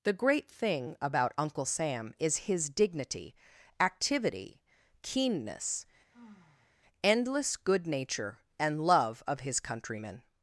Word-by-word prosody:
The 205 - +3
great 275 +9 +2
thing 170 - -2
about 125 -3 +1
Uncle 145 -1 -2
Sam 130 -6 -2
is 160 +6 0
his 170 -6 +1
dignity, 155 -3 -1 0.4
activity, 190 +10 +1 0.4
keenness, 265 -2 -1 1.2
endless 245 +7 +4
good 190 -2 +2
nature 130 -9 -3 0.2
and 155 +1 0
love 140 -9 +5
of 145 -2 -2
his 135 -1 0
countrymen. 115 0 -8
155 Hz, 110 wpm, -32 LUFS, 130-205 Hz, 1.2 s, love